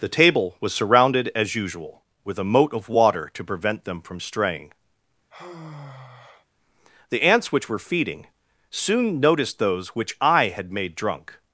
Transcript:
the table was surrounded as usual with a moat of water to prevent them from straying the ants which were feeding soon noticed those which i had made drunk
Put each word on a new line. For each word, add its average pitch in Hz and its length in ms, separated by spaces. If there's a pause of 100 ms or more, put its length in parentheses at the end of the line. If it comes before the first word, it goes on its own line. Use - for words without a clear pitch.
the 101 80
table 147 500
was 104 140
surrounded 123 640
as 110 180
usual 87 480 (240)
with 98 140
a 98 40
moat 127 300
of 110 160
water 104 460
to - 80
prevent 101 420
them 87 160
from 90 180
straying 87 540 (2250)
the 117 140
ants 208 280
which 139 180
were 107 200
feeding 95 380 (440)
soon 220 480
noticed 143 400
those 92 300
which - 320
i 143 280
had 90 220
made 95 240
drunk 95 420 (160)